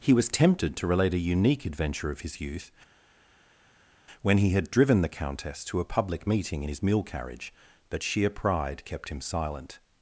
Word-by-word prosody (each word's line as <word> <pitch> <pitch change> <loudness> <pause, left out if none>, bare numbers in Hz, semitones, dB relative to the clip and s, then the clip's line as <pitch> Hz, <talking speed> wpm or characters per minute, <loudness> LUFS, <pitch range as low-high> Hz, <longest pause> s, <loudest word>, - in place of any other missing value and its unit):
He 135 - +7
was 120 -1 +4
tempted 175 +9 +4
to 90 - -3
relate 90 +1 +3
a 90 -1 -1
unique 120 +11 +3
adventure 75 - -4
of 75 - -7
his - - -9
youth, 70 -1 -8 1.5
when 100 0 +5
he 100 -1 +4
had 95 +1 +1
driven 130 -5 +6
the 80 - 0
Countess 70 0 -8
to 90 - -3
a 90 - -2
public 90 +1 -3
meeting 95 -8 -1
in 75 - -6
his 75 +4 -8
mule 100 0 +2
carriage, - - -10 0.4
but - - -5
sheer 105 -1 +1
pride 85 -9 -2
kept - - -9
him - - -8
silent. 75 -5 -6
90 Hz, 185 wpm, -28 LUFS, 75-105 Hz, 1.5 s, He